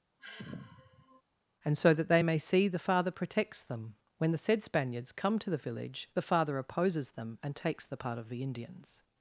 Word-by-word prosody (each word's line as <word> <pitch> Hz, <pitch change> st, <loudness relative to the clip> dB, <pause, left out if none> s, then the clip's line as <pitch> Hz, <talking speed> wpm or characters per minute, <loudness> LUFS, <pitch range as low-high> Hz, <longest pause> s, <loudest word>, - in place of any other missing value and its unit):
And 150 Hz, 0 st, +2 dB
so 165 Hz, +2 st, +8 dB
that 165 Hz, 0 st, -1 dB
they 170 Hz, 0 st, +8 dB
may 160 Hz, -1 st, +3 dB
see 190 Hz, +5 st, +4 dB
the 180 Hz, -2 st, -2 dB
father 185 Hz, +1 st, +2 dB
protects 185 Hz, +5 st, -2 dB
them, 110 Hz, -4 st, -9 dB, 0.2 s
when 160 Hz, 0 st, +2 dB
the 165 Hz, -, 0 dB
said 220 Hz, +4 st, +2 dB
Spaniards 125 Hz, -, -2 dB
come 200 Hz, +3 st, +1 dB
to 200 Hz, -, -6 dB
the 160 Hz, -, +1 dB
village, 125 Hz, +1 st, -8 dB
the 180 Hz, -, +1 dB
father 160 Hz, -6 st, +2 dB
opposes 160 Hz, +1 st, -1 dB
them 115 Hz, -1 st, -10 dB
and 145 Hz, 0 st, -5 dB
takes 160 Hz, +1 st, -3 dB
the 135 Hz, -, -9 dB
part 120 Hz, -2 st, -5 dB
of 115 Hz, -1 st, -11 dB
the 125 Hz, +1 st, -7 dB
Indians. 125 Hz, -3 st, -10 dB
155 Hz, 190 wpm, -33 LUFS, 125-180 Hz, 0.2 s, so